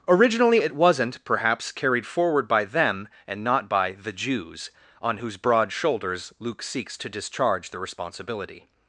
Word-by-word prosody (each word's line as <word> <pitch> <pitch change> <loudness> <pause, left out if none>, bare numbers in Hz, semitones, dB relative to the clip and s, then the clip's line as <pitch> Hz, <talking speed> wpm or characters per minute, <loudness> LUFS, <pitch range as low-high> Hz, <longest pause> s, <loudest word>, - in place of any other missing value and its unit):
Originally 230 +5 +6
it 160 - -1
wasn't, 145 -7 +3
perhaps, 115 0 +1
carried 125 -4 0
forward 170 -5 +1
by 105 - +3
them 100 +1 +1 0.2
and 100 +1 -7
not 120 -3 +1
by 95 -2 +1
'"'the 100 +3 -9
Jews,' 115 +5 -5 0.3
on 115 -2 -1
whose 115 -2 -8
broad 115 +2 +2
shoulders 90 -1 -2
Luke 115 -2 -8
seeks - - -6
to - - -8
discharge - - -2
the - - -10
responsibility. - - -9
115 Hz, 155 wpm, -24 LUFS, 105-145 Hz, 0.3 s, Originally